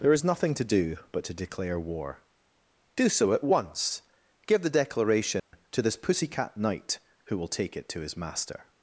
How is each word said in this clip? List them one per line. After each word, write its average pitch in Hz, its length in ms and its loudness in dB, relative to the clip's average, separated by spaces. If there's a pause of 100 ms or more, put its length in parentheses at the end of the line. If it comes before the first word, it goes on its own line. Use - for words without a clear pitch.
There 147 160 6
is 143 60 -2
nothing 170 320 2
to 131 80 -2
do 90 340 2 (140)
but - 140 -4
to - 80 -6
declare 90 460 -4
war. 80 440 -8 (720)
Do 254 120 2
so 104 260 4
at 117 100 0
once! 139 580 0 (460)
Give 208 160 4
the 165 60 0
declaration 110 880 0 (160)
to 120 100 0
this 110 140 2
pussycat - 600 -2
knight, 104 440 -2 (260)
who 104 100 -2
will 85 120 -4
take - 260 -4
it - 140 -10
to 85 120 -8
his 76 140 -8
master." - 540 -8 (140)